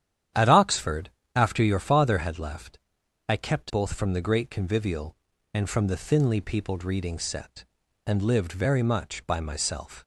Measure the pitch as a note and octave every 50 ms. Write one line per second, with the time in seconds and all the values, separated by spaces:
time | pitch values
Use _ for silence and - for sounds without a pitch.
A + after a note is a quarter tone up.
0 | _ _ _ _ _ _ _ A#2 A2+ A#2 D3 G3 G3 - - - - - D#2 D#2
1 | F#2+ - _ _ _ _ _ A#2+ A#2 - - - A#2 G#2+ G2+ F#2 - - C#3 D3+
2 | D3 A#2+ G#2+ F2 D#2 E2+ E2 E2+ - D2+ D2+ D#2 - - - _ _ _ _ _
3 | _ _ _ _ _ - A2 - - - D#3+ C#3+ _ - - G#2 G2+ - - -
4 | G#2+ G2 F2+ F2+ F2 G#2 A2 A2+ - - - A2 F#2+ F2 G#2 A2+ G#2 G2 E2 D2+
5 | D2+ E2+ - _ _ _ _ _ _ _ - G#2+ G#2 - - A#2+ G#2 F#2+ F#2+ -
6 | - - D3+ D3+ C#3+ B2 A2+ G#2 - - - G#2+ - - F#2+ F2 F2 F#2 F#2+ G2
7 | F2 F2 E2+ E2 - - - D#2 - - _ - - _ _ _ _ _ _ _
8 | _ - G#2 G2+ G2 A2+ B2 A2+ F2 E2+ - F#2 - C3+ C#3 B2+ A#2+ A#2 A#2 F#2+
9 | D#2+ _ - - - - E2+ E2 D#2+ D#2+ - - - - - - E2 - - -
10 | -